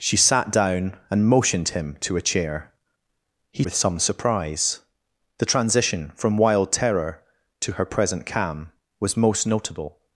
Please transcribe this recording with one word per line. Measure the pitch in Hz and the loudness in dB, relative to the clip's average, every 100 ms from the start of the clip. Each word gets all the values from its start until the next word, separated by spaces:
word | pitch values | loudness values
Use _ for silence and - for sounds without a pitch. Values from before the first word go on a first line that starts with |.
She | - 101 | 0 2
sat | - 131 107 | 4 4 2
down | 107 98 90 95 - _ | 2 2 0 -4 -8 _
and | 101 107 | 2 6
motioned | 127 - 90 82 | 4 4 -2 -2
him | - 76 73 | -4 -6 -8
to | - 90 | -4 -4
a | |
chair; | - 95 80 76 - _ _ _ _ _ _ _ _ | -2 -2 -2 -6 -10 _ _ _ _ _ _ _ _
he | - | -4
with | 90 | -4
some | - 101 85 | 0 -2 0
surprise; | - 82 120 107 78 78 - - _ _ _ _ _ _ | -4 -2 -2 -2 -4 -4 -4 -4 _ _ _ _ _ _
the | - | 0
transition | 135 113 117 - 90 73 | 0 2 2 0 -4 -8
from | - 113 107 | -4 0 4
wild | 110 104 95 | 4 4 2
terror | - 123 98 80 82 _ _ _ _ | 0 0 0 -2 -8 _ _ _ _
to | - | -8
her | 92 | -4
present | 95 - 95 90 | -2 0 0 -2
calm | - 113 92 76 78 _ _ _ | -4 -4 -4 -6 -12 _ _ _
was | 98 - | -2 2
most | 113 104 | 2 2
notable. | 110 107 - 85 76 _ _ | 0 -2 -4 -10 -12 _ _